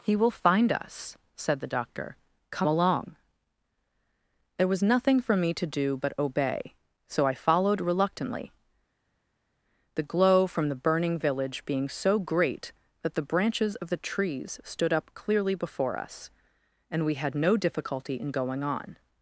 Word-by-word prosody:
"He 210 - +2
will 230 +3 +4
find 215 +3 +4
us," - - -5 0.2
said - - -1
the - - -9
doctor. - - -5 0.3
"Come - - -1
along." 170 +4 +2 1.4
There 185 - +4
was 190 +1 0
nothing 250 +5 +5
for 235 -3 +2
me 170 -3 +2
to 175 - -3
do 140 -2 -1
but 140 +2 -4
obey, 140 -2 -1 0.3
so 145 -3 +1
I 135 - +1
followed 185 +8 +3
reluctantly, 190 +3 -1 1.4
the 155 - -1
glow 185 +4 +5
from 165 -4 -1
the 140 -2 -4
burning 165 +4 +1
village 135 -3 -2
being 140 -1 -2
so 195 +9 +1
great 175 -1 0 0.3
that 165 -1 -3
the 160 -3 -2
branches 210 +6 +1
of 175 -6 -10
the 175 - 0
trees 180 -7 -4
stood 165 0 -2
up 155 -1 0
clearly 205 -2 0
before 145 -7 -3
us, - - -10 0.6
and 160 0 0
we 155 -1 0
had 140 -1 -3
no 165 +9 +4
difficulty 150 - -3
in 145 - -5
going 130 0 -3
on. 145 0 -5
165 Hz, 155 wpm, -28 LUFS, 145-195 Hz, 1.4 s, nothing